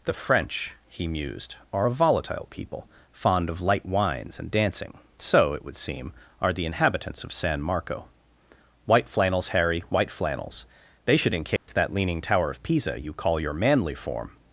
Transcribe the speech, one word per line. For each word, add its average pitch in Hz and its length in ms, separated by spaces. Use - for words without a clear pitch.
"The 95 80
French," - 600
he - 180
mused, 76 500
"are 101 160
a 120 60
volatile 131 600
people, - 360
fond 90 380
of 85 120
light 92 240
wines 92 540
and 82 100
dancing. 104 480
So, 82 380
it - 100
would 71 100
seem, 64 380
are 92 120
the 85 140
inhabitants 85 580
of - 80
San 76 280
Marco. 80 460
White 120 240
flannels, 92 400
Harry, 85 400
white 98 220
flannels. - 560
They 139 120
should - 180
encase - 380
that 85 200
leaning 90 280
tower 87 280
of - 140
Pisa 76 380
you 76 120
call 82 280
your 73 120
manly 92 440
form." 60 400